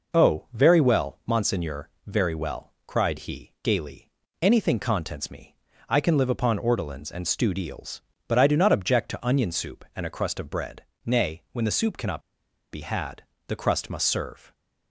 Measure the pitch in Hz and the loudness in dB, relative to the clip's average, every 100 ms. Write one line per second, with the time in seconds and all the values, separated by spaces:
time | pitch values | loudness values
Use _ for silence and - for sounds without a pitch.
0 | _ 165 131 78 - 110 147 175 127 101 | _ 4 4 4 -6 4 6 8 6 4
1 | 71 - - 113 101 95 82 71 - _ | 0 -8 -2 0 0 -2 -2 -6 -12 _
2 | - 101 90 80 78 62 - _ - 117 | -4 0 0 0 -4 -6 -12 _ -4 0
3 | 95 73 - 67 67 _ - 98 73 69 | 0 -2 -8 -10 -12 _ 0 0 -2 -12
4 | _ _ _ _ 185 233 180 117 - 98 | _ _ _ _ 2 2 2 0 0 -2
5 | 80 73 - 69 - _ _ _ - 131 | -2 -8 -10 -12 -18 _ _ _ -2 0
6 | 170 151 127 123 123 104 117 113 76 64 | 2 2 2 2 0 0 0 0 -2 -8
7 | - 90 87 - 110 90 80 - - - | -8 -6 -6 0 0 0 -6 -8 -14 -16
8 | _ _ _ 117 143 147 202 123 90 123 | _ _ _ 4 4 4 4 2 2 0
9 | - - 123 139 98 - 73 - - - | 0 -4 0 0 0 -4 -8 -12 -14 -8
10 | 85 - 95 - 78 90 65 - _ _ | -8 -4 -4 -4 -6 -6 -6 -12 _ _
11 | 117 120 85 80 _ 123 110 - 220 - | -2 0 0 -4 _ -2 -2 0 -4 -4
12 | 101 78 _ _ _ _ _ 80 76 104 | -6 -6 _ _ _ _ _ -12 -6 -4
13 | 73 71 _ _ - 107 - 87 - 85 | -4 -10 _ _ -10 -2 0 -2 -4 -4
14 | - 92 67 58 - _ _ _ _ | -2 -2 -6 -12 -20 _ _ _ _